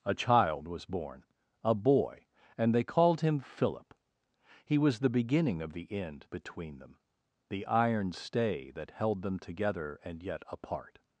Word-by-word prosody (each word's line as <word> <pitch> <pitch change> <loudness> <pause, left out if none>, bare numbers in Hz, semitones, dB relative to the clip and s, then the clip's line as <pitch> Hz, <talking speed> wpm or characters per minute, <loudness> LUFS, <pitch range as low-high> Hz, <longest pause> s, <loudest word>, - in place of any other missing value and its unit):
A - - 0
child 75 - +4
was 85 -2 -9
born, - - -7 0.4
a 115 +1 +4
boy, 135 +7 +3 0.3
and 115 0 +3
they 120 0 +4
called 170 +3 +4
him 155 -2 +3
Philip. 130 - -3 0.7
He 150 - +3
was 145 -5 +4
the 135 -2 +3
beginning 125 - +2
of 80 -1 -8
the 85 +4 -11
end 90 -9 -7
between 80 -6 -10
them; - - -21 0.5
the 100 +1 -6
iron 115 -4 +3
stay 95 - -2
that - - -10
held 110 -3 -2
them 95 0 -3
together 85 -5 -4
and 85 -1 -11
yet 95 - -6
apart. - - -9
105 Hz, 160 wpm, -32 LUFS, 85-120 Hz, 0.7 s, child